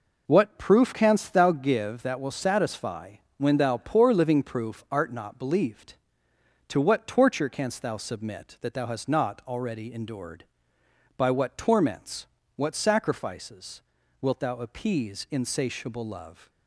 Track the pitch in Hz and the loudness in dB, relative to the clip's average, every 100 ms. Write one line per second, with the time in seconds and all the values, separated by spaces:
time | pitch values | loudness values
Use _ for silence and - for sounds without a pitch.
0 | _ _ - 165 202 - - 208 254 - | _ _ 4 4 4 -4 4 6 6 4
1 | 220 214 - 190 180 156 135 120 104 117 | 4 4 2 4 4 2 0 0 -2 -6
2 | 127 127 135 - 190 202 156 - 107 85 | -6 -6 -8 -4 -2 0 -2 -4 -8 -8
3 | 90 104 _ _ 139 147 139 120 - 220 | -14 -20 _ _ 2 4 2 0 0 4
4 | 247 202 160 151 - 127 113 - _ 139 | 6 6 4 2 0 -6 -6 -10 _ -4
5 | - 120 104 123 131 180 143 104 - - | -2 -6 -12 -10 -2 0 -2 -6 -20 -20
6 | _ _ _ _ _ _ _ 143 151 220 | _ _ _ _ _ _ _ 0 2 0
7 | - - 262 - 143 - 131 - 123 110 | 0 4 4 4 -6 -4 -8 -6 -8 -8
8 | - 110 110 95 - - 120 131 117 117 | -8 -8 -8 -10 -16 -10 -8 -6 -6 -6
9 | - 156 113 - - 123 123 113 110 117 | 0 0 0 -4 -8 -6 -6 -8 -10 -10
10 | 110 107 85 82 - _ _ _ _ _ | -10 -10 -12 -16 -20 _ _ _ _ _
11 | _ - 127 131 127 - - 220 139 85 | _ 0 0 2 -2 -2 2 4 4 -2
12 | - - - _ _ - 147 - 214 214 | -14 -16 -16 _ _ -6 -4 0 2 2
13 | - 131 107 90 - 95 - - _ _ | 0 -4 -6 -10 -16 -18 -18 -20 _ _
14 | _ _ 135 127 127 123 120 - 220 175 | _ _ -4 0 0 0 -8 -4 0 0
15 | 107 98 - 139 120 - 127 - 127 117 | -2 -8 -6 -4 -2 -2 -4 -4 -10 -8
16 | 110 95 82 82 - _ | -8 -10 -12 -20 -20 _